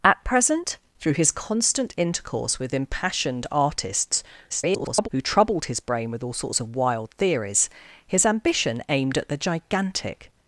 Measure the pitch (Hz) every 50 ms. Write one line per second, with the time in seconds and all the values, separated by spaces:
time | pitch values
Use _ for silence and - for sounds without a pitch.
0 | - 190 190 - _ - 254 247 247 - 311 330 349 - - - _ _ _ _
1 | - 160 143 165 160 - - - - - 214 226 233 - - - 254 - - -
2 | 175 170 170 - - - - 117 120 117 - - 131 127 - 135 135 - - -
3 | - 185 - - - 147 127 123 120 - - 147 143 147 - - - 95 98 -
4 | - _ - - - - - - - _ - - - 170 196 - - - - -
5 | - - - 131 - - - 202 214 220 208 165 - - 120 - _ - 120 117
6 | 113 117 117 117 127 123 120 - - - 110 - 123 110 117 131 127 127 120 113
7 | 110 - - - 196 185 165 123 107 98 101 - - - - - - - - -
8 | _ - - 190 - 220 214 220 _ 339 330 - - 131 113 120 - - 147 139
9 | 135 131 131 147 - - 147 147 - 185 165 165 _ _ 214 190 196 190 - -
10 | - 101 - _ - - _ _ _